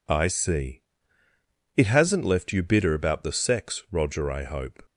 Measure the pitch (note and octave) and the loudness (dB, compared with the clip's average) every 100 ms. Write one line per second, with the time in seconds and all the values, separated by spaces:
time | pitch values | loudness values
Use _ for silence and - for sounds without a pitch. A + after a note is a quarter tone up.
0 | - D2+ F2 - - D#2 C2 C2 _ _ | 0 0 0 -2 -2 -2 -4 -12 _ _
1 | _ _ _ _ _ _ _ - G#2 C3+ | _ _ _ _ _ _ _ 2 4 4
2 | E3+ G3 F#2 F#2 - G2 E2+ G#2+ F#2+ D#2 | 4 0 0 0 0 -4 2 2 2 0
3 | D#2 D2+ D#2 - - A#2 - - - E2+ | -2 -2 -4 -4 -2 -2 -4 -14 -6 -2
4 | D2+ D#2+ C#2+ C#2 C#2 D2 C2 - - | -2 -2 -4 -4 -6 -8 -8 -12 -20